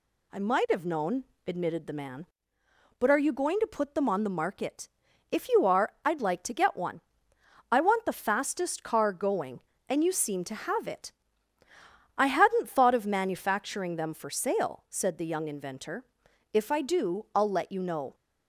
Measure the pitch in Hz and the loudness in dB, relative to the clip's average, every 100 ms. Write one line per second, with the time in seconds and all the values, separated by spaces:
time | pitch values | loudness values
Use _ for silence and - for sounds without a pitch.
0 | _ _ _ 196 202 277 480 226 170 160 | _ _ _ -6 0 2 2 0 0 0
1 | 156 262 262 _ - 180 170 165 226 147 | 0 -2 -6 _ -8 -2 -2 -2 -6 -8
2 | 139 131 175 _ _ _ _ _ _ _ | -8 -12 -14 _ _ _ _ _ _ _
3 | 247 294 294 254 277 392 453 - 285 320 | 4 4 2 0 -2 0 -2 -2 -4 0
4 | 262 190 214 175 165 - 190 - - _ | 0 0 -2 -2 -4 -4 -8 -8 -20 _
5 | _ _ _ - - 466 208 185 214 _ | _ _ _ -6 4 4 6 4 2 _
6 | 285 320 208 180 - 240 381 - 170 143 | -2 0 0 -2 -4 0 0 2 -6 -8
7 | _ _ _ _ _ - _ 247 339 453 | _ _ _ _ _ -20 _ 4 6 4
8 | 349 - - 214 277 - 359 - - 226 | 0 -4 -2 0 -2 -4 -4 -6 0 2
9 | 214 180 202 196 131 123 _ _ _ 277 | 2 0 -2 0 -4 -10 _ _ _ 2
10 | 339 370 - 185 175 214 - 427 196 - | 2 0 -2 -2 -4 -8 -4 -4 -4 -10
11 | - _ _ _ _ _ _ - - - | -14 _ _ _ _ _ _ -20 -20 -20
12 | _ - 269 277 403 466 226 - 247 247 | _ 0 0 6 6 4 0 4 4 4
13 | 202 196 190 180 202 196 - 208 180 165 | 0 -2 -2 -2 -2 -4 -4 -6 -6 -4
14 | 160 156 143 - 254 403 - - _ - | -6 -6 -10 -6 -2 -2 -2 -6 _ -4
15 | 196 160 165 156 156 147 139 131 - 196 | -2 -2 -4 -4 -4 -8 -10 -12 -10 -12
16 | _ _ _ _ _ 214 214 294 262 359 | _ _ _ _ _ -2 0 -2 0 0
17 | 202 185 - 202 214 180 160 190 185 160 | 0 -4 -2 0 2 0 -2 -4 -4 -4
18 | 127 _ _ _ | -6 _ _ _